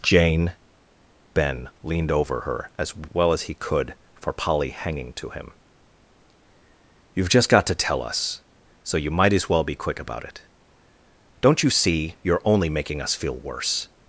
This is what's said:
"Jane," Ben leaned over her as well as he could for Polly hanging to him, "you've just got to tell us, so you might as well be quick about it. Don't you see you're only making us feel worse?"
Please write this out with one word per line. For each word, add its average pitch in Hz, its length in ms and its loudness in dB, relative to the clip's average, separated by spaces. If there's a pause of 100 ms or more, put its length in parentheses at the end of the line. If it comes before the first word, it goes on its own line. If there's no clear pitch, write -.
"Jane," 85 520 4 (760)
Ben 67 360 -2 (140)
leaned 80 280 -2
over 73 300 0
her 58 360 -6
as - 160 -6 (200)
well 85 200 4
as 78 100 -2
he 82 100 -10
could 71 420 -4 (200)
for - 160 -6
Polly 73 380 -2
hanging 67 440 -8
to - 160 -12
him, - 220 -14 (1600)
"you've 92 160 0
just 120 200 4
got 104 160 6
to 92 100 -2
tell 67 260 -2
us, - 380 -6 (420)
so - 140 -4
you 76 140 0
might 92 240 4
as 92 160 0
well 82 140 4
be 76 120 -4
quick - 240 -6
about 58 240 -10
it. - 180 -16 (1000)
Don't 147 200 6
you 143 80 4
see 82 540 0
you're 85 200 2
only 101 260 4
making 73 320 -4
us - 120 -4
feel 64 240 -4
worse?" 64 520 -6 (180)